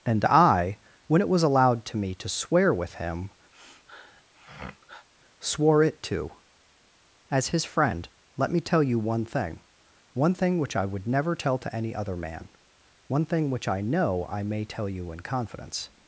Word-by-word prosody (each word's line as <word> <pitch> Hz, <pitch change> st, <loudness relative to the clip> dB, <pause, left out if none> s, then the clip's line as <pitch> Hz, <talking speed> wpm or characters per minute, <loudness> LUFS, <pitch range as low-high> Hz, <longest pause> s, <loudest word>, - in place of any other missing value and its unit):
And 110 Hz, -4 st, +2 dB
I, 90 Hz, +4 st, +6 dB, 0.3 s
when 160 Hz, +4 st, +5 dB
it -, -, -1 dB
was 180 Hz, -2 st, +4 dB
allowed 130 Hz, -6 st, +5 dB
to 120 Hz, -, -6 dB
me 95 Hz, -3 st, -3 dB
to 105 Hz, -, -9 dB
swear 175 Hz, 0 st, +3 dB
with 85 Hz, -7 st, -5 dB
him, 85 Hz, +3 st, -7 dB, 2.1 s
swore 155 Hz, 0 st, +4 dB
it 155 Hz, -3 st, +1 dB
too. -, -, -5 dB, 1.0 s
As 135 Hz, -2 st, +2 dB
his 165 Hz, -1 st, 0 dB
friend, 135 Hz, -, 0 dB, 0.3 s
let -, -, 0 dB
me 175 Hz, -, +2 dB
tell 165 Hz, -2 st, +2 dB
you 120 Hz, -4 st, +1 dB
one 115 Hz, +1 st, -2 dB
thing, -, -, -5 dB, 0.5 s
one 160 Hz, +8 st, +2 dB
thing 180 Hz, -1 st, +1 dB
which 140 Hz, -, -3 dB
I 95 Hz, -, +1 dB
would 100 Hz, +2 st, -8 dB
never 140 Hz, +7 st, +1 dB
tell 135 Hz, -5 st, -1 dB
to 120 Hz, -, -8 dB
any 115 Hz, 0 st, -4 dB
other 100 Hz, -3 st, -5 dB
man, 80 Hz, -2 st, -10 dB, 0.6 s
one 145 Hz, +5 st, 0 dB
thing 160 Hz, -3 st, 0 dB
which 125 Hz, -2 st, -4 dB
I 95 Hz, +1 st, -1 dB
know 115 Hz, -, 0 dB
I 105 Hz, 0 st, -5 dB
may 105 Hz, +1 st, -4 dB
tell 105 Hz, -1 st, -7 dB
you 90 Hz, -3 st, -8 dB
in 80 Hz, +2 st, -13 dB
confidence. 125 Hz, -1 st, -6 dB
120 Hz, 170 wpm, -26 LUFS, 100-155 Hz, 2.1 s, I